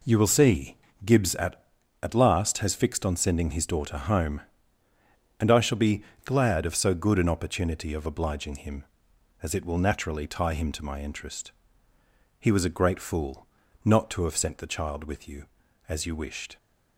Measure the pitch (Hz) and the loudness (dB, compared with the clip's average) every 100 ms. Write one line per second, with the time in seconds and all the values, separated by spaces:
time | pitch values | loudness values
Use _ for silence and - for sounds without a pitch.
0 | - 113 107 - 143 82 67 - _ _ | 4 4 6 6 6 6 -4 -16 _ _
1 | 101 113 90 - 90 - _ _ _ _ | 4 4 4 -2 -4 -6 _ _ _ _
2 | - 113 123 85 104 - 101 - 120 - | -2 4 4 4 0 -2 -4 0 -2 0
3 | 98 90 - 85 82 82 - 82 71 73 | -2 0 0 0 0 -2 -2 -4 -4 -6
4 | 78 101 78 73 - _ _ _ _ _ | 0 0 0 -6 -12 _ _ _ _ _
5 | _ _ _ _ 113 117 117 104 110 101 | _ _ _ _ 4 4 4 0 2 0
6 | - _ - 135 123 82 82 - 101 87 | -6 _ -2 0 2 0 -2 0 0 2
7 | 104 98 85 82 82 - 85 78 80 76 | 2 4 2 0 -4 -4 -4 -4 -6 -6
8 | 78 78 80 73 76 69 - 71 - _ | -6 -4 -4 -4 -8 -10 -10 -12 -14 _
9 | _ _ _ _ 73 98 85 85 95 101 | _ _ _ _ -6 -4 -2 0 2 0
10 | - 76 76 - 85 78 78 - 71 69 | -4 -6 -8 -2 -2 0 -4 -4 -8 -8
11 | 73 73 76 - - _ _ _ _ _ | -8 -10 -12 -12 -14 _ _ _ _ _
12 | _ _ _ _ 117 101 85 82 92 92 | _ _ _ _ 2 2 0 2 0 0
13 | - 87 71 67 _ _ _ _ 107 110 | -4 -4 -4 -10 _ _ _ _ 4 4
14 | 110 - 82 - 90 - 80 - 78 73 | 2 -4 -2 -2 -4 -6 -10 -6 -6 -6
15 | 76 71 - 71 - _ _ _ - 80 | -10 -12 -12 -16 -16 _ _ _ -8 -6
16 | 85 80 73 - - - _ _ _ | -4 -6 -8 -10 -14 -18 _ _ _